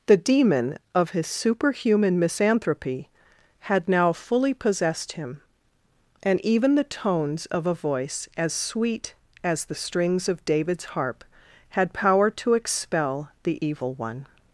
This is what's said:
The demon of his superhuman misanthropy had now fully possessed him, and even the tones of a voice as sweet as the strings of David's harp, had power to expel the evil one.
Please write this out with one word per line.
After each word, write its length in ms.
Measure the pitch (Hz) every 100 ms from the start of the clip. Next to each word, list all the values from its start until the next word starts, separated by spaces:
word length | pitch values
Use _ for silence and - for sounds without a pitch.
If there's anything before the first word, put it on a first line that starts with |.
| -
The 100 | 202
demon 600 | - 269 240 135 120 - _
of 160 | 180 170
his 160 | 175 160
superhuman 920 | - 226 240 294 262 226 214 202 180
misanthropy 880 | 170 - 214 226 - 151 135 131 147 _ _ _ _ _
had 220 | - 190 170
now 260 | 180 175
fully 400 | 170 - 240 269
possessed 600 | 262 220 190 165 160 -
him, 280 | - 139 147 _ _ _ _ _ _ _ _
and 160 | 196 185
even 340 | - 226 269
the 80 | 285
tones 640 | 285 - 208 175 147 156 -
of 200 | 180 165
a 60 |
voice 540 | 165 151 135 135 - -
as 180 | - 165
sweet 600 | - - 226 233 226 - - _ -
as 220 | 175 160
the 100 | -
strings 520 | 151 - 180 175 185 190
of 160 | 170
David's 400 | - 156 156 175
harp, 380 | - 170 127 - - _ _ - _
had 240 | - 185
power 360 | - 196 190 208
to 240 | - 247
expel 760 | 233 - - - 170 143 139 147 _
the 220 | - -
evil 300 | 151 151 127
one. 320 | 131 113 123 139 _ _